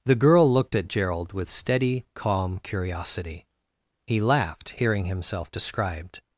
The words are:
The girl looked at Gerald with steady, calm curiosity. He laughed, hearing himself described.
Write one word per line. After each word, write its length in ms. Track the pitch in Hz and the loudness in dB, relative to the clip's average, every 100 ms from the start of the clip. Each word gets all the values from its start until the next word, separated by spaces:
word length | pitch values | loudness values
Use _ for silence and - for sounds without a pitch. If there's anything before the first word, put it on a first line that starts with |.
The 120 | 127 | 2
girl 360 | 123 139 175 151 | 4 6 8 6
looked 220 | 127 123 | 4 2
at 140 | 113 90 | -2 -2
Gerald 440 | 107 92 85 85 | -2 0 -2 -4
with 160 | 95 90 | -6 -2
steady, 580 | - - 127 127 127 - | -2 0 0 0 -2 -6
calm 440 | - 107 95 92 92 | -6 0 0 0 -4
curiosity. 840 | - 98 90 87 85 - 85 80 _ _ _ _ _ _ - | -6 -4 -4 -4 -4 -6 -6 -12 _ _ _ _ _ _ -2
He 120 | 113 | 0
laughed, 500 | 107 143 87 - - - | 2 2 0 -8 -16 -2
hearing 260 | 117 101 | 0 0
himself 480 | 90 92 - 95 85 | -2 -4 -4 -6 -8
described. 720 | - - - 95 80 87 - _ | -4 -4 -2 -4 -6 -14 -20 _